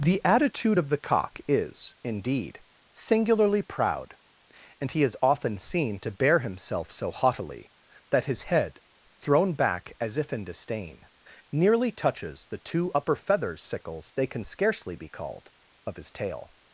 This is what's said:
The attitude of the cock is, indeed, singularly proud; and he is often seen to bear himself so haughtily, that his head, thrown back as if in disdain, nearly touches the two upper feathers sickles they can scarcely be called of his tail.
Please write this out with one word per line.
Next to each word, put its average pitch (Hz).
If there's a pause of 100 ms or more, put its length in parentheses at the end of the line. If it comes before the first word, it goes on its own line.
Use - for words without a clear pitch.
The 180
attitude 220
of 151
the 147
cock -
is, -
indeed, 113 (300)
singularly 214
proud; 80 (640)
and 135
he 156
is 120
often 131
seen 120
to 113
bear 139
himself 92
so 92
haughtily, 78 (360)
that 127
his 131
head, 139 (400)
thrown 160
back 107
as 113
if 147
in 110
disdain, 90 (440)
nearly 220
touches -
the -
two 175
upper 143
feathers 113
sickles -
they 135
can 117
scarcely 185
be 78
called - (340)
of 98
his -
tail. 92 (200)